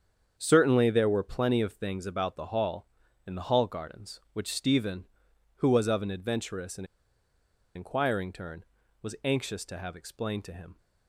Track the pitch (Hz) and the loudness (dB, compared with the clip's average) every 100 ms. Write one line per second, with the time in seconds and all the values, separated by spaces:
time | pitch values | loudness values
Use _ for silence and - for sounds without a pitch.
0 | _ _ _ _ - 156 143 123 117 113 | _ _ _ _ 6 6 8 6 6 4
1 | 107 104 - - 123 120 104 - 101 95 | 4 2 -2 -2 2 2 0 -4 -6 -4
2 | 92 92 92 - 78 113 101 95 _ _ | -6 -4 -4 -4 -4 -2 -2 -4 _ _
3 | _ _ - 92 - 123 110 90 78 - | _ _ -10 -8 2 2 2 -4 -10 -14
4 | 107 - _ 107 104 - 131 135 104 92 | -18 -20 _ -8 -6 -2 2 2 0 -6
5 | - _ _ _ _ _ 139 120 110 107 | -12 _ _ _ _ _ 4 4 4 0
6 | 101 95 98 117 - 98 90 - 95 _ | -2 -6 -4 -4 -4 -8 -10 -12 -14 _
7 | _ _ _ _ _ _ _ 87 90 131 | _ _ _ _ _ _ _ -14 -4 0
8 | 139 104 92 92 90 82 - _ _ _ | 2 0 -2 -8 -12 -12 -18 _ _ _
9 | 110 - 135 135 - 98 - 90 92 87 | -12 -6 0 0 -2 -8 -8 -8 -8 -10
10 | - - 110 104 98 87 87 - _ _ | -18 -6 -4 -4 -6 -14 -14 -18 _ _